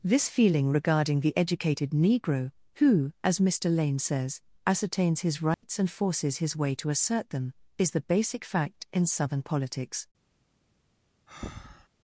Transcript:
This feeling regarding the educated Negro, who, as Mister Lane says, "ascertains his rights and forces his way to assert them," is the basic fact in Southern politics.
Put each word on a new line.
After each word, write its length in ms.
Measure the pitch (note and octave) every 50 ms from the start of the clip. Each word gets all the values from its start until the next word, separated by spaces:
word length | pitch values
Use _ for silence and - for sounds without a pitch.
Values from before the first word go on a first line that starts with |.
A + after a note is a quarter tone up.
| -
This 260 | F3+ A3+ C#4+ - -
feeling 420 | - - A#3 G3 E3 D3 C3+ C#3
regarding 480 | C#3 D3+ - E3+ D#3 D#3 D3+ D3+ D3 C#3+
the 180 | C3+ D#3 -
educated 540 | F3+ F3+ E3+ F3+ - - D#3+ D3 - D3 C#3
Negro, 600 | D3+ D3 D#3+ G3 B3 A#3+ - - C#3+ C3 B2+ C3 _ - - - _
who, 360 | - D4+ C#4+ A3+ D#3+ C3+ C#3 - _ -
as 160 | F#3 F3 -
Mister 300 | F#3+ F#3+ - - - E3+
Lane 300 | E3+ E3 D#3 D3 C#3 C#3
says, 420 | - - D3+ C3+ C3 C3 - - _ - - - _
"ascertains 560 | F#3 F#3+ - G#3+ F#3 - - F#3 E3+ E3 -
his 220 | - E3+ D3 D#3+ D#3+
rights 340 | D#3+ D#3+ _ _ - -
and 140 | - F#3+ F3
forces 460 | - - G3+ F#3+ E3 - - C#3+ C3+
his 180 | - E3 D3+ -
way 180 | D3+ D3 C#3 C3+
to 160 | - - D3+
assert 400 | D3 - - - A3+ A#3 - _
them," 240 | - C3+ B2+ B2+ - - - - _
is 140 | - F#3+ D#3+
the 140 | - D#3+ -
basic 400 | - F3 G3+ A3 - - A#3 -
fact 420 | - - F3 D3 - _ _ - _ -
in 140 | F#3 F3 E3+
Southern 340 | - - D3+ C3+ C#3+ C#3
politics. 680 | C3+ - D#3+ C#3+ C3+ B2 - C3 B2+ - - - - _ _ _ _ _ _ _ _ _ _ _ _ _ _ _ _ _ _ _ _ _ _ _ _ _ - - - - - - - - - - _ _ _ _ _ _